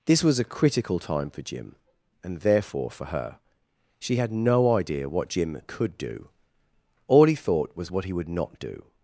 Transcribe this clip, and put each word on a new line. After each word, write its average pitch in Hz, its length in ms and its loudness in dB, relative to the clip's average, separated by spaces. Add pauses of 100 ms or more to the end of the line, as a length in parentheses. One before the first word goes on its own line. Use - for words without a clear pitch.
This 160 180 4
was 147 160 4
a 120 40 -2
critical 113 560 0
time 73 300 -4
for - 120 -12
Jim, 58 340 -12 (480)
and 90 180 -8
therefore 104 480 0
for - 160 -12
her. 67 340 -8 (600)
She - 160 -2
had 120 160 -2
no 120 440 4
idea 78 320 -2
what 76 220 -4
Jim 80 380 -2
could 107 300 -4
do; 57 320 -10 (800)
all 147 180 8
he 160 100 2
thought 82 400 -2
was 87 160 -8
what 90 160 -4
he 92 60 -6
would 87 160 -4
not 85 320 -6
do. 50 260 -12 (180)